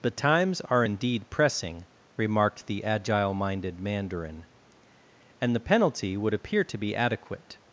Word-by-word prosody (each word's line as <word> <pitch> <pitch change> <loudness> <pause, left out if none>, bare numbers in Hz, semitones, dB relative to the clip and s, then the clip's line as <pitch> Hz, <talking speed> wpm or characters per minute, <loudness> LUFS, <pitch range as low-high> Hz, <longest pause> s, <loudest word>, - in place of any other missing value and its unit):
"The 120 - +2
times 165 +8 +3
are 125 -1 +3
indeed 115 0 -1
pressing," 95 - 0 0.3
remarked 105 -1 +1
the 105 0 -5
agile 105 -2 +1
minded 95 -2 -4
Mandarin, 90 -5 -6 1.0
"and 120 -1 +2
the 115 -1 -2
penalty 180 - +3
would 105 +2 -1
appear 200 - +1
to 145 - -8
be 105 0 -3
adequate." 120 -2 -3
105 Hz, 140 wpm, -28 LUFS, 95-120 Hz, 1.0 s, times